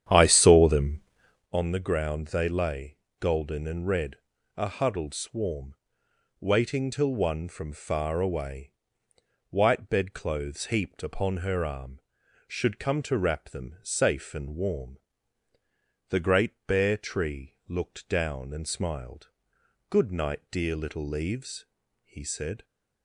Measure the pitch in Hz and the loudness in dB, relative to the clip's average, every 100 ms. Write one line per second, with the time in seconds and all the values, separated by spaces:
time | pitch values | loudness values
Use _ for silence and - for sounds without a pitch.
0 | - 90 85 - 92 82 82 76 71 76 | 8 8 10 10 10 10 10 4 0 -4
1 | _ _ _ _ _ 87 85 92 92 82 | _ _ _ _ _ -4 -2 -4 -2 -2
2 | 78 76 78 85 85 87 85 69 73 _ | -2 -4 -4 -2 0 0 -2 -6 -12 _
3 | _ _ 90 80 76 76 78 85 90 92 | _ _ 0 0 -2 -6 -4 -4 -2 -2
4 | 73 - _ _ _ - 104 - 135 95 | -2 -10 _ _ _ -6 -6 -2 -2 -2
5 | 76 - - 117 101 73 67 - _ _ | -6 -8 -10 -4 -4 -4 -10 -18 _ _
6 | _ _ _ _ 92 104 120 139 131 139 | _ _ _ _ 0 2 2 -2 -4 -2
7 | 143 123 85 78 87 - 78 76 - 78 | -2 2 0 -2 -8 -10 -10 -10 -4 -2
8 | 76 82 95 82 69 67 67 _ _ _ | 0 0 -2 -2 -6 -12 -16 _ _ _
9 | _ _ _ _ _ 95 110 - 104 104 | _ _ _ _ _ 2 4 2 0 -2
10 | 92 - - 76 73 73 - 113 85 - | -2 -6 -4 -4 -4 -8 -4 -4 -4 -8
11 | 92 - 98 92 95 92 78 67 65 67 | -8 -4 -2 -2 -4 -2 -4 -6 -12 -16
12 | _ _ _ _ _ - 117 - 139 147 | _ _ _ _ _ -2 -2 -2 -4 -2
13 | - 123 90 78 - 71 62 76 - - | -2 0 0 0 -6 -12 -12 -14 -10 0
14 | 117 69 - 78 71 76 98 78 64 65 | 0 0 -8 -10 -8 -4 -4 -4 -10 -18
15 | _ _ _ _ _ _ _ _ _ _ | _ _ _ _ _ _ _ _ _ _
16 | _ 92 90 92 117 _ - 95 101 104 | _ -2 4 4 2 _ 0 2 2 0
17 | - 101 80 71 67 _ - 87 82 - | -4 -4 -4 -6 -14 _ -6 -4 -4 -10
18 | - 90 80 67 65 76 78 - 90 73 | -4 -2 -2 -6 -8 -8 -8 -4 -4 -4
19 | 62 - - _ _ _ _ _ _ 208 | -10 -16 -20 _ _ _ _ _ _ 2
20 | 123 87 76 73 _ 92 82 78 76 80 | 2 -2 -2 -4 _ -2 -2 -2 -4 -6
21 | 73 76 82 123 - - - _ _ _ | -6 -4 -4 -6 -8 -16 -18 _ _ _
22 | _ 98 87 - 76 107 _ _ _ _ | _ -14 -10 -8 -8 -8 _ _ _ _